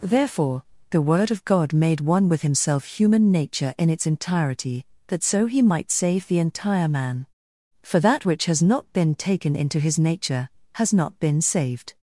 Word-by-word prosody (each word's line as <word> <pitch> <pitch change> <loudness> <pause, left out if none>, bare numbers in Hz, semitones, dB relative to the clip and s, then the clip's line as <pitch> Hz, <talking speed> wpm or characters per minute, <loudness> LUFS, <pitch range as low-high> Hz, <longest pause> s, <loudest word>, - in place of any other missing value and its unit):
Therefore 190 - -1 0.3
the 170 - +2
Word 170 +9 +2
of 205 -4 -4
God 175 -8 +1
made 160 0 +2
one 180 +6 +2
with 160 -4 +1
Himself 140 -1 +1
human 215 +2 +3
nature 145 -5 -1
in 170 -1 +2
its 160 +1 -1
entirety, 150 -6 -3 0.2
that 180 -4 -5
so 205 +2 +2
He 260 +3 0
might 205 -10 +2
save 185 0 0
the 175 -2 +1
entire 170 +1 -1
man. 130 -2 -4 0.5
For 180 - 0
that 220 - +2
which 170 -4 0
has 170 -2 +1
not 240 +11 +2
been 165 -6 +1
taken 175 -4 -2
into 145 +2 -2
His 155 +2 0
Nature, 150 -5 -1 0.2
has 225 -2 -1
not 195 0 0
been 155 -1 0
saved. 135 -8 -1
165 Hz, 180 wpm, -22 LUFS, 150-195 Hz, 0.5 s, human